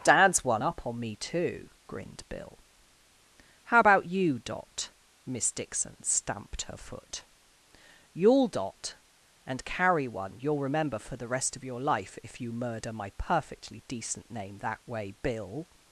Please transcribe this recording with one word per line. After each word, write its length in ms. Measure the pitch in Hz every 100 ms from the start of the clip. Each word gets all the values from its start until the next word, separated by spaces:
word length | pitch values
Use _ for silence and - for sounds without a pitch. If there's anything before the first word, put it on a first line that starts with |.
"Dad's 400 | - 156 190 175
one 200 | 127 110
up 240 | 147 - 123
on 140 | 117
me, 160 | 117 104
too," 540 | - 165 156 101 - _ -
grinned 380 | - - - -
Bill. 300 | - - - _ _ _ _ _ _ _ - - _ -
"How 140 | 233
about 280 | 214 190 170
you, 340 | 185 175 123
Dot?" 520 | - - - - - _ _ _ -
Miss 260 | 123 -
Dixon 500 | - - - - -
stamped 600 | - - - 104 - -
her 140 | - -
foot. 460 | - - - - - _ _ _ _ - - - _
"You'll 340 | 156 202 269 247
dot, 480 | 113 98 - - - _ _ _ _ -
and 200 | 131 -
carry 420 | - 185 170 127
one 280 | 101 98 98
you'll 220 | 139 147
remember 400 | 135 156 156 110
for 160 | - 127
the 120 | 117
rest 280 | 127 - 131
of 80 |
your 180 | 127 120
life 360 | 143 120 95 -
if 160 | - -
you 120 | 120
murder 420 | 117 123 113 117
my 160 | 110 101 -
perfectly 680 | - 170 - - - 110 -
decent 420 | 120 - - -
name 300 | 117 98 101
that 200 | 117 107 -
way, 300 | 117 101 95
Bill! 460 | 143 113 92 131 170 _ _